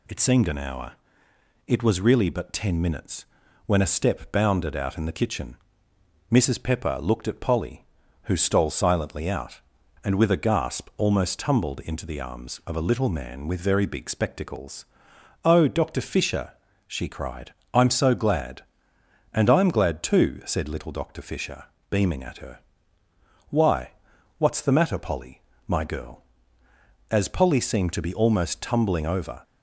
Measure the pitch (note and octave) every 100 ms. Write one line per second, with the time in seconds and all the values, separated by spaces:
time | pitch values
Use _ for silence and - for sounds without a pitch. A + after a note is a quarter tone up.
0 | - - - B2+ F2+ D2 C#2 C2 A#1+ -
1 | _ _ _ _ _ _ - C3 A#2 F2+
2 | G#2+ B2+ F#2 F2+ - - G#2+ E2+ F2 D#2
3 | - - - _ _ _ - G2 G2 -
4 | B2+ G2 - G2+ G#2+ F#2+ D#2+ D2+ C2+ -
5 | D#2+ - A#2 - B1 A#1+ _ _ _ _
6 | _ _ _ B2 C3 B2 - B2+ D#2 C2
7 | D#2+ A2 - - - B2 C#2+ - _ _
8 | _ _ - F2+ - F#2+ D#2 - F#2 F2
9 | D#2 D#2 E2 F#2 A#1 - _ _ _ _
10 | G#2 G2 G#2 F2+ A2+ F2 B1 - - -
11 | G#2 G2+ F#2 - - C3 D#2 C#2 - D#2
12 | D2+ D2 B1+ B1 B1 - - D#2+ E2+ A#2+
13 | C3 D#2+ A#1+ B1+ D2+ F2 F#2+ G2 F#2 C#2
14 | - - G#2+ - - B1+ C#2 - - _
15 | _ - - _ E3 F3 D3 - - -
16 | - G3 - D#2+ B1 _ _ _ _ -
17 | D#2+ - C2 B1 B1 _ _ A#2+ B2+ -
18 | C3+ A2 G#2+ E2 B1+ - - _ _ _
19 | _ _ _ - G#2+ D3+ F#3+ A2+ F2+ D#2+
20 | - G3+ F2 C2 - F#2+ D2+ D2+ - C#2+
21 | C2+ - - C#2+ - C#2+ - _ _ G2
22 | F#2+ C#2 B1 - C2 C2 _ _ _ _
23 | _ _ _ _ _ D3 D#3 C2+ B1 _
24 | _ _ _ _ D3+ - - C#3 E3 F2
25 | - C#2 B1 B1+ _ _ - E2 D#2 D2
26 | A#1+ A#1 _ _ _ _ _ _ _ _
27 | _ A2 F#2 - F#3 C#3 - A2 F2+ -
28 | E2 F#2 A2+ G#2 E2+ - - A#2+ G#2+ E2+
29 | D#2 F#2 - A#1+ _ _